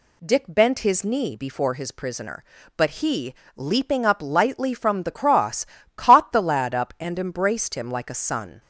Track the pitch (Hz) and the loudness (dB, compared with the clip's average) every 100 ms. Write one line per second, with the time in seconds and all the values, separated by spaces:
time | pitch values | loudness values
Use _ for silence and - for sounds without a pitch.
0 | _ _ 165 277 - 165 233 262 214 185 | _ _ 0 0 0 2 2 2 -2 -2
1 | 202 269 214 117 135 - 139 127 135 - | -4 -4 -4 -8 -10 -2 -2 -2 -10 -8
2 | 131 117 107 - _ - - - 156 - | -10 -8 -12 -14 _ -20 -20 -2 -2 0
3 | 311 220 123 - - - 139 233 262 262 | -4 -4 -6 -14 -20 -12 -4 -2 -2 0
4 | 226 202 143 160 233 - 262 240 220 202 | 0 0 0 0 0 -2 -6 -2 -2 -2
5 | 170 - 285 233 107 - - - _ - | -6 -2 2 2 0 -6 -14 -18 _ -2
6 | - 269 - 233 175 143 127 123 123 - | 8 8 8 0 2 0 0 -2 -4 -6
7 | 170 175 185 175 196 226 - - 120 123 | -8 -6 -6 -2 -2 0 -6 -8 -6 -8
8 | - 120 - 123 95 - | -8 -10 -6 -8 -8 -18